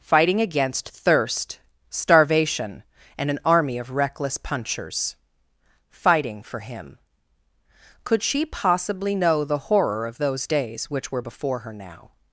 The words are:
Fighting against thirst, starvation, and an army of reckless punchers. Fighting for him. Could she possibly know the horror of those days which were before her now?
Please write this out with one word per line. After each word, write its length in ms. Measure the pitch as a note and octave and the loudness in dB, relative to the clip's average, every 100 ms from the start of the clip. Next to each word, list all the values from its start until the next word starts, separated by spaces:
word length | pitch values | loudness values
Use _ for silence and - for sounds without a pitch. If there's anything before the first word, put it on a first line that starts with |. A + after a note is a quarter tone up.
Fighting 400 | - D#3 E3+ G3+ | 4 4 4 2
against 480 | G#3+ D3 C3+ - - | 0 0 -2 -4 -12
thirst, 680 | - - D3+ A#2 - - - _ _ _ | -2 4 4 2 -4 -8 -14 _ _ _
starvation, 920 | - - E3 D3+ D#3+ D#3 - G#2+ E2 - _ - - | -10 6 6 8 2 0 -4 -6 -10 -20 _ -20 -6
and 100 | C#3+ | -4
an 100 | C#3+ | -2
army 320 | D#3+ E3+ C#3+ A#2+ | 4 4 4 -4
of 140 | A#2+ | -4
reckless 480 | C3 C#3 - C#3 - | 0 -2 -2 -6 -4
punchers. 760 | - C3+ A2 - E2 - - - _ _ _ _ _ _ _ | -6 -6 -4 -8 -6 -6 -6 -8 _ _ _ _ _ _ _
Fighting 500 | - F#3+ D#3+ C3 G#2+ | 0 2 4 0 -8
for 180 | - A#2 | -10 -12
him. 380 | G#2 A2+ D2 - _ _ _ _ _ _ _ _ - _ | -10 -12 -14 -18 _ _ _ _ _ _ _ _ -20 _
Could 200 | - A3+ | -2 -2
she 200 | - C#4 | 0 -2
possibly 720 | D4+ - F#3+ F3+ - F#3+ G3 | -4 -2 0 2 0 -4 -2
know 320 | G3+ F3 D#3 | 0 2 2
the 240 | C#3+ D3 - | 0 -4 2
horror 380 | G#3 C3+ G#2+ A#2 | 2 2 0 -4
of 100 | A#2 | -2
those 300 | C#3+ C3+ - | -2 -2 -2
days 420 | D3+ B2+ - - | -2 -2 -8 -6
which 220 | C#3+ - | -6 -4
were 100 | C3 | -6
before 400 | A#2 - C#3 B2 | -6 -6 -4 -4
her 140 | A2 | -6
now? 400 | G#2+ F#2+ E2 - _ _ | -12 -14 -16 -20 _ _